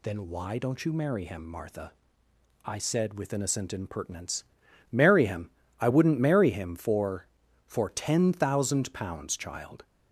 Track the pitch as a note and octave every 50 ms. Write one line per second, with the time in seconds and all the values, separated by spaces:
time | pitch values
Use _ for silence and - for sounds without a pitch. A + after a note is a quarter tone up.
0 | - A2 G#2 G#2 G2 E2+ E2+ F2 F2+ F#2+ G#2+ B2 - C3 C3 - - E3 D#3 D#3+
1 | D3+ D3 B2+ G2+ E2+ E2 F#2 D#2+ D#2+ D#2+ E2 E2 D2+ D#2+ - D2+ D#2 D#2 _ _
2 | _ _ _ _ _ _ _ _ _ _ _ _ _ - G#2+ G#2 - - - A#2+
3 | A2 G#2 G#2 G2+ F#2+ - - G2+ G2+ F#2+ - A2 G2 F2 - F#2 F#2+ - - G#2+
4 | - - F2+ E2 F2 - - - - _ _ _ _ _ - - _ _ - A#2
5 | C#3+ F3+ G#3 F3+ B2+ F#2 F#2 E2+ F2 - _ _ _ _ _ _ A2+ A#2+ B2 D#3
6 | E3 D#3+ D3+ A#2 B2+ C#3+ F3 G3+ G3 C3+ F2+ G2 F#2+ F2 F2 E2+ - A#2+ G#2+ G#2
7 | G#2 G2 F#2+ E2+ - _ _ _ _ _ _ _ _ _ - B2+ G#2+ F#2 - -
8 | - - D3+ E3+ F3+ F#3 F3 - D3+ C#3 C#3 C#3+ C#3 B2 C#3+ C#3 B2+ - - -
9 | A2 F2+ E2 D2+ D2 D2+ - - - - C#2+ D2 D2+ - - - - _ _ _
10 | _ _